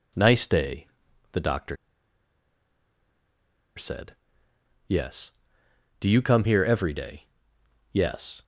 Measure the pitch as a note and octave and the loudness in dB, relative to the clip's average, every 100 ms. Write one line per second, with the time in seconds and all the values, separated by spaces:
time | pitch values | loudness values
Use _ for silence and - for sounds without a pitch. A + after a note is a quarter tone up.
0 | _ - G#2+ B2 - E2 C#2 C#2 - _ | _ 4 4 6 4 0 0 -8 -16 _
1 | _ _ _ F#2 D#2 C2+ - C#2+ _ _ | _ _ _ -6 -4 -6 -8 -14 _ _
2 | _ _ _ _ _ _ _ _ _ _ | _ _ _ _ _ _ _ _ _ _
3 | _ _ _ _ _ _ _ - - - | _ _ _ _ _ _ _ -8 -8 -8
4 | - _ _ _ _ _ _ _ _ F2+ | -14 _ _ _ _ _ _ _ _ -4
5 | C2 - - _ _ _ _ _ _ _ | -4 -8 -8 _ _ _ _ _ _ _
6 | G2 A2+ B2+ A#2 G#2+ G#2 F#2+ A#2 F2 C#2+ | 0 2 4 2 4 2 2 0 -2 -6
7 | B1 - _ _ _ _ _ _ _ G2 | -12 -16 _ _ _ _ _ _ _ -2
8 | D#2 - - - | -2 -4 -8 -8